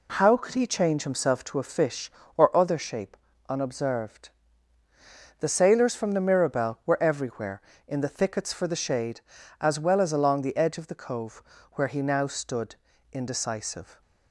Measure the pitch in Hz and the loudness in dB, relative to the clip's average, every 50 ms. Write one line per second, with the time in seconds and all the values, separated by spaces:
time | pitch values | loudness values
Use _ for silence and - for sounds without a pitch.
0 | _ - - - 196 208 233 240 - - - 262 247 - - - 185 165 156 147 | _ -10 -2 4 6 6 6 6 0 -6 -2 -2 -2 -2 0 0 2 2 2 0
1 | - 143 127 - - 139 127 123 - - - 139 123 - - - 156 120 - - | -2 -4 -6 -2 0 0 0 0 -2 -6 -6 -6 -6 -4 0 0 0 0 0 -10
2 | - - _ - - - _ - 156 - - 170 185 175 175 143 - - - 113 | -12 -14 _ -20 -20 -10 _ 6 6 6 6 4 2 2 0 -4 -4 -8 -8 -8
3 | 98 _ - _ _ _ _ _ _ - 135 135 139 127 127 - 143 135 127 117 | -8 _ -14 _ _ _ _ _ _ -8 -4 -4 -4 -6 -4 -4 -2 -2 -2 -2
4 | 110 107 _ - - - _ _ _ _ _ _ _ _ _ _ _ _ _ _ | -4 -8 _ -20 -20 -20 _ _ _ _ _ _ _ _ _ _ _ _ _ _
5 | - - - - - - _ _ - 151 - - 180 190 220 233 240 240 - - | -20 -20 -20 -20 -20 -20 _ _ -4 -4 2 4 6 6 6 6 4 0 0 -4
6 | 226 208 202 196 185 190 190 185 175 139 - 127 113 113 113 _ _ - 170 - | -4 -2 -2 0 2 2 4 4 2 2 2 0 -2 -2 -4 _ _ 0 2 2
7 | 165 160 147 143 139 120 - - 110 98 98 98 _ _ - _ _ - 147 143 | 2 0 2 0 -6 -8 -6 -6 -6 -6 -8 -10 _ _ -20 _ _ -6 -4 -4
8 | 139 143 - - 196 190 - 202 - - - - 180 165 170 - - - 143 120 | -4 -4 0 -2 -2 0 0 -6 -6 -6 -6 -4 -4 -4 -4 -4 -2 -2 -2 -2
9 | 117 117 113 - _ _ - - - - - _ - 156 147 151 151 175 190 202 | -2 -4 -8 -10 _ _ -20 -20 -20 -20 -10 _ 0 0 0 2 2 2 4 4
10 | 190 156 156 147 143 139 139 143 131 135 - - 160 160 - - 160 - - - | 2 2 2 2 2 2 2 2 -2 -2 0 0 0 0 -2 -6 -12 -12 -14 -14
11 | - - 131 117 113 110 - - _ _ - - - _ _ - 143 131 - 143 | -10 -8 -8 -8 -8 -10 -14 -20 _ _ -20 -20 -20 _ _ -2 -2 -2 0 -2
12 | 135 139 139 139 143 135 - - - - 131 117 113 - - _ _ _ _ _ | -2 0 0 0 0 -2 -4 -8 -8 -6 -4 -4 -6 -6 -10 _ _ _ _ _
13 | _ _ - 135 127 117 127 - - 123 113 107 - - - 87 85 - - _ | _ _ -8 -8 -6 -6 -6 -6 -4 -4 -6 -6 -8 -10 -10 -10 -14 -16 -20 _
14 | _ _ _ _ _ _ | _ _ _ _ _ _